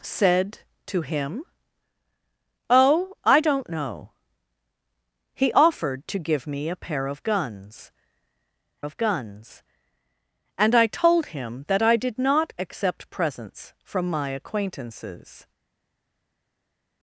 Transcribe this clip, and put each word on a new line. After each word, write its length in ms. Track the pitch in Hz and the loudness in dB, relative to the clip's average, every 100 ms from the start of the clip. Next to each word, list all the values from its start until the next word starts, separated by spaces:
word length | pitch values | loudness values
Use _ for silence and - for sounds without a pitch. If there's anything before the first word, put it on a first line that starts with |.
"Said 580 | - - 190 180 196 - _ _ - | -12 2 4 4 0 -8 _ _ -4
to 160 | 180 | -4
him? 400 | 135 151 139 202 349 _ _ _ _ _ _ _ _ _ _ _ _ | -2 -4 -4 -6 -10 _ _ _ _ _ _ _ _ _ _ _ _
oh, 420 | 254 262 320 381 - | 6 6 4 0 -2
I 160 | 214 285 | 4 4
don't 300 | 311 277 - | 4 0 -2
know. 440 | 160 135 85 - _ _ _ _ _ _ _ _ _ _ _ _ | -4 -4 -6 -12 _ _ _ _ _ _ _ _ _ _ _ _
He 180 | - 262 | 0 2
offered 540 | 247 330 - 147 131 - | 6 4 4 -4 -4 -6
to 100 | 196 | -6
give 300 | 160 147 - | 0 0 0
me 220 | 143 151 | -6 -6
a 120 | 185 | -6
pair 240 | - 147 | -4 -4
of 160 | 135 143 | -4 -4
guns 720 | 220 208 135 101 101 - - _ _ _ _ _ _ _ _ _ | -2 0 -2 -8 -14 -18 -20 _ _ _ _ _ _ _ _ _
of 160 | 151 - | -12 -2
guns, 680 | 226 165 110 101 113 - _ _ _ _ _ _ _ _ _ - | -2 -2 -4 -12 -18 -20 _ _ _ _ _ _ _ _ _ -2
and 180 | 220 | 2
I 120 | 233 226 | 4 2
told 500 | - 339 339 - 147 | 2 4 4 0 -6
him 300 | 120 123 143 | -6 -8 -4
that 140 | 196 | 0
I 160 | 220 233 | 2 2
did 200 | 247 226 | 0 -2
not 360 | 262 294 320 - | 0 0 -2 -8
accept 520 | 190 - 185 - - | -10 -2 -4 -4 -16
presents 640 | - 160 131 110 - - _ | -4 -4 -4 -14 -14 -20 _
from 260 | _ 185 180 | _ -4 -2
my 200 | 160 139 | -2 -4
acquaintances. 1160 | 135 - 208 196 - 117 - 107 87 - - - _ _ _ _ _ _ _ _ _ _ _ _ _ _ _ _ | -6 -6 -4 -4 -6 -12 -10 -10 -12 -16 -20 -20 _ _ _ _ _ _ _ _ _ _ _ _ _ _ _ _